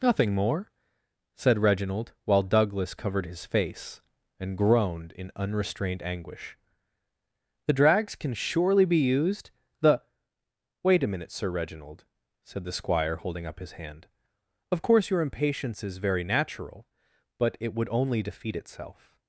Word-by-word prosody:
"Nothing 230 Hz, -, +3 dB
more?" 115 Hz, -, 0 dB, 0.6 s
said 125 Hz, -5 st, +3 dB
Reginald, 100 Hz, +1 st, +1 dB
while 100 Hz, -1 st, +5 dB
Douglas 100 Hz, -1 st, +1 dB
covered 100 Hz, -4 st, -3 dB
his 85 Hz, -1 st, -10 dB
face, -, -, -3 dB, 0.4 s
and 95 Hz, 0 st, -6 dB
groaned 100 Hz, -6 st, +2 dB
in 95 Hz, 0 st, -11 dB
unrestrained 100 Hz, -2 st, -3 dB
anguish; 90 Hz, -1 st, -8 dB, 1.1 s
"the 150 Hz, -, +4 dB
drags 155 Hz, +10 st, +5 dB
can 140 Hz, -5 st, -5 dB
surely 185 Hz, -, +4 dB
be 170 Hz, -5 st, +3 dB
used? 150 Hz, +11 st, 0 dB, 0.3 s
the" -, -, +6 dB, 0.8 s
"Wait 185 Hz, -1 st, +5 dB
a -, -, +2 dB
minute, 95 Hz, -5 st, -6 dB
Sir 100 Hz, -4 st, -4 dB
Reginald," 80 Hz, -3 st, -8 dB, 0.4 s
said 95 Hz, -2 st, -9 dB
the 90 Hz, -, -7 dB
squire, 80 Hz, -3 st, -1 dB
holding 85 Hz, -3 st, -7 dB
up 80 Hz, +3 st, -10 dB
his 90 Hz, -2 st, -11 dB
hand; 75 Hz, -2 st, -13 dB, 0.6 s
"of 175 Hz, -2 st, 0 dB
course 225 Hz, -3 st, +5 dB
your 185 Hz, -3 st, +2 dB
impatience 145 Hz, -7 st, -2 dB
is 95 Hz, -2 st, -6 dB
very 95 Hz, -2 st, 0 dB
natural, -, -, -2 dB, 0.5 s
but 120 Hz, -1 st, 0 dB
it 115 Hz, -1 st, -4 dB
would 115 Hz, 0 st, -2 dB
only 120 Hz, -1 st, 0 dB
defeat 105 Hz, +2 st, -7 dB
itself. -, -, -13 dB
105 Hz, 145 wpm, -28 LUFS, 90-135 Hz, 1.1 s, the